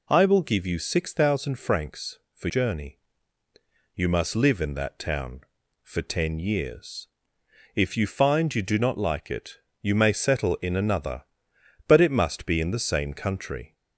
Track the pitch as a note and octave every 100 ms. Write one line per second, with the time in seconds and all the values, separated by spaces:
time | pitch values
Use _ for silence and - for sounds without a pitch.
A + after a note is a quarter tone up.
0 | _ D3+ F#3+ G3 D#3 G2+ F2+ E2+ - F3
1 | - - D3 C#3+ C#3+ C3 - F#2 D2+ -
2 | - - _ _ F2 B2+ B2 D#2+ C#2+ _
3 | _ _ _ _ _ _ _ _ _ -
4 | F2+ F2 E2 A2 C#3 G2+ D2+ C#2 C#2 _
5 | - D2 B1+ B1+ _ _ _ _ _ -
6 | - F#2 D#2+ D#2+ F#2 G#2 C2 A#1 - -
7 | - _ _ _ _ _ _ - F#2 -
8 | G2+ - C#3 D3+ D#3+ B2 F#2 G#2 A#2+ G2
9 | F#2+ D2 - A#1 - - _ _ G2+ G#2
10 | A2 G#2 - C3 F#2 F2 F2+ F#2 G#2 F#2
11 | C#2 B1+ _ _ _ _ _ _ - D#3
12 | E3+ C3 D#2+ - - E2 E2 A#2 - D#2
13 | D2 C#2+ G2 F#2+ - C2 - _ _